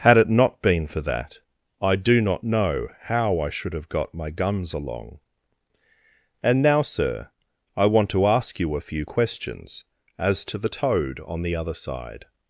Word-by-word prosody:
Had 120 0 +9
it 115 - +7
not 120 +3 +4
been 80 -3 +3
for 75 - -5
that, 65 0 -5 0.4
I 95 0 +3
do 120 +5 +4
not 95 -3 -1
know 110 -4 0
how 115 -6 0
I 75 -2 -2
should - - -6
have - - -8
got - - -3
my 80 -2 -7
guns 90 +1 -2
along. 70 -1 -8 1.2
"And 125 +4 +4
now, 150 0 +6
sir, - - -2 0.5
I 100 - +2
want 105 0 +5
to 95 0 +3
ask 110 0 +2
you 80 -4 -1
a - - -2
few 75 0 -6
questions 120 +9 -4 0.3
as - - +1
to - - -5
the - - -2
toad 65 -1 -1
on 85 +1 -7
the 85 0 -2
other 80 0 -4
side. - - -8
95 Hz, 180 wpm, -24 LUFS, 80-115 Hz, 1.2 s, Had